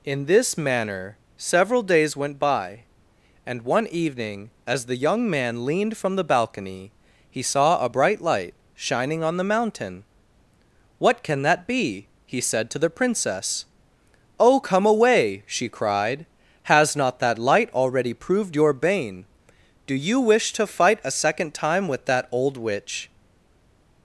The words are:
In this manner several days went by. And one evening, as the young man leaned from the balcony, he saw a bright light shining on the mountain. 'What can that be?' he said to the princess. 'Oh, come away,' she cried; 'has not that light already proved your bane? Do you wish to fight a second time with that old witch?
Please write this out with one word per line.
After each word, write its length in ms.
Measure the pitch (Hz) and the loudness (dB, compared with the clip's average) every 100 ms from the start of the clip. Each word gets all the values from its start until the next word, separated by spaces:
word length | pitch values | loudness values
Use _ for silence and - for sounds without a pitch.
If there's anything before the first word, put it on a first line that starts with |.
In 220 | - 139 | -6 -6
this 320 | 139 202 254 - | 4 4 4 -2
manner 600 | 143 123 107 98 92 107 _ _ | 0 0 -2 -6 -10 -16 _ _
several 460 | - 175 196 247 | 0 2 4 0
days 340 | 190 165 156 139 | 2 2 2 -2
went 220 | 143 143 | -8 -2
by. 460 | 143 127 90 107 _ _ _ _ _ _ | 0 0 -4 -14 _ _ _ _ _ _
And 180 | - 123 | -10 -8
one 240 | 120 185 220 | -2 -2 -2
evening, 640 | 170 165 123 107 101 104 _ - | -4 -4 -4 -8 -8 -14 _ -6
as 180 | 135 | -6
the 100 | 120 | -4
young 320 | 127 147 214 233 | -2 0 0 -2
man 380 | 147 120 120 | -2 -2 -4
leaned 320 | 123 175 214 220 | -4 -2 -4 -4
from 180 | 190 | -4
the 80 | 190 | -4
balcony, 680 | 165 131 113 - 95 95 95 _ _ _ _ | 0 0 0 -6 -12 -14 -18 _ _ _ _
he 140 | 131 | -8
saw 420 | - 139 147 170 | -2 2 4 2
a 60 | 123 | 0
bright 320 | 120 160 208 | 2 2 2
light 360 | 160 113 87 _ _ | -2 -2 -4 _ _
shining 500 | - - 120 131 160 | -12 -4 -2 -2 -2
on 140 | 160 175 | -2 -2
the 80 | |
mountain. 600 | 190 214 233 - 101 90 - _ _ _ _ _ _ _ _ _ | -2 -2 -2 -6 -10 -12 -18 _ _ _ _ _ _ _ _ _
'What 260 | 196 254 | 2 2
can 200 | - 139 | -2 0
that 240 | 143 175 180 | 2 0 0
be?' 420 | 254 160 95 104 _ | -2 -2 -4 -12 _
he 160 | _ 127 | _ -6
said 300 | - 113 117 | -2 -2 -4
to 80 | 147 | -2
the 100 | 165 | -2
princess. 760 | - 254 226 - 95 - - - _ _ _ _ _ _ - | 0 -2 0 -4 -4 -6 -8 -10 _ _ _ _ _ _ 4
'Oh, 200 | 226 269 | 4 4
come 280 | - 185 208 | 2 2 4
away,' 580 | 214 240 226 110 98 - | 4 6 4 2 -2 -8
she 240 | - 120 | -6 -6
cried; 560 | - 110 101 107 143 170 _ _ _ | -2 0 0 0 -4 -10 _ _ _
'has 320 | - 151 151 147 | 4 6 6 2
not 240 | 131 - | -2 0
that 200 | 123 113 | -2 0
light 320 | 120 180 233 | 2 2 2
already 420 | - 131 127 123 | 0 0 0 -2
proved 420 | 113 - 190 196 147 | -6 0 0 0 2
your 180 | 151 | 2
bane? 520 | 135 160 196 117 92 98 _ _ _ _ _ - | 2 -2 -2 -4 -12 -20 _ _ _ _ _ -6
Do 100 | 135 | -4
you 240 | 156 254 | 0 0
wish 320 | 233 214 - | 4 4 2
to 140 | - 208 | -4 -4
fight 320 | - 175 220 | 4 4 4
a 80 | 135 | -4
second 440 | - 156 - 165 - | -2 -2 -2 -6 -4
time 320 | 156 180 185 | -2 -2 -2
with 180 | 127 - | -4 0
that 220 | 127 - | -2 0
old 240 | 123 139 131 | -2 -2 -2
witch? 560 | 113 101 - - - _ _ _ _ _ _ _ _ _ | -4 -6 -6 -12 -12 _ _ _ _ _ _ _ _ _